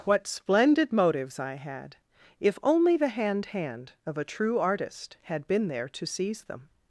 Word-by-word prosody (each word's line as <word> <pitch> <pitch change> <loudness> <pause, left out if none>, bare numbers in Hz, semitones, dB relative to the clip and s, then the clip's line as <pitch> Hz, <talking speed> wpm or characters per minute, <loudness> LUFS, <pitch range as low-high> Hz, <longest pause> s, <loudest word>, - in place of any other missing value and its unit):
What 200 0 +2
splendid 265 +12 +4
motives 155 - +2
I 135 0 -6
had; 140 -1 -13 0.4
if 205 - +2
only 335 +4 +5
the 295 -3 +2
hand 205 -4 -2
hand 135 - -7 0.2
of 155 -1 -7
a 150 - -3
true 225 +4 -1
artist 190 +3 -3
had 155 -3 -7
been 205 +3 +1
there 125 -6 -5
to 165 +6 -9
seize 205 +6 -4
them! 135 +5 -14
195 Hz, 175 wpm, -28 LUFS, 145-220 Hz, 0.4 s, only